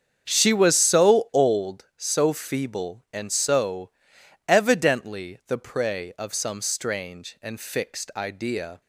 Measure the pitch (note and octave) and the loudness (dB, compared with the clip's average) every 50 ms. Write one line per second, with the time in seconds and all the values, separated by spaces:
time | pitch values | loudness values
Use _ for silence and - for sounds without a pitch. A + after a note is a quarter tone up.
0 | _ _ _ _ _ - - - - A3 A3 G3+ G3 F3 D#3 - - - - E3 | _ _ _ _ _ -4 0 2 4 4 4 6 6 6 6 4 2 4 4 6
1 | F3 G3+ A3+ A3 - _ - C#3 C#3 B2 A2 G#2 F#2+ F#2+ F#2+ - _ _ _ _ | 8 8 6 6 4 _ 2 2 4 4 2 0 -2 -6 -12 -14 _ _ _ _
2 | - - - D#3 D3 D#3 D3+ - - - C#3 C3+ C#3 B2 G#2+ G2+ F2+ F2 F2+ A2+ | -8 -4 0 2 2 2 0 -2 -8 -6 -6 -4 -4 -6 -6 -6 -8 -8 -10 -16
3 | _ _ - G#2 G#2 G2+ - - - - C#3+ C3+ A2 G2 F#2 F#2 F#2 _ _ _ | _ _ -12 -12 -8 -6 -4 -4 0 2 2 0 0 -2 -6 -8 -12 _ _ _
4 | _ _ _ _ _ _ _ _ _ - E3+ G#3+ G#3 A#3 B3 E3+ D#3 D3+ C3 A#2+ | _ _ _ _ _ _ _ _ _ 4 4 4 6 4 2 4 4 2 2 2
5 | - G#2+ G#2 G2 F#2 F2+ F#2+ _ _ _ B2+ A#2+ - - - C3 A#2+ A2 G2+ F#2 | -4 -10 -10 -8 -10 -10 -12 _ _ _ -6 -6 -6 -6 -4 -2 -2 0 -2 -4
6 | F2 F2 - - A2 G#2 - - - A2+ G#2 G#2 - - - - - A#2 G#2 G2 | -8 -10 -10 -10 -10 -8 -6 -6 -6 -6 -6 -6 -6 -6 -6 -4 -4 -4 -4 -4
7 | F#2 F2 F2 F2 F2 - - _ - A2 A2 A2 - - - B2+ G#2 _ - - | -6 -10 -12 -14 -16 -18 -18 _ -12 -12 -12 -12 -14 -6 -6 -6 -6 _ -10 -14
8 | - - - G2+ G2+ G2+ G2+ F#2+ A2+ A#2+ A#2+ G2 E2+ E2+ F2 - _ | -14 -10 -8 -8 -8 -8 -8 -8 -6 -6 -6 -6 -6 -10 -14 -18 _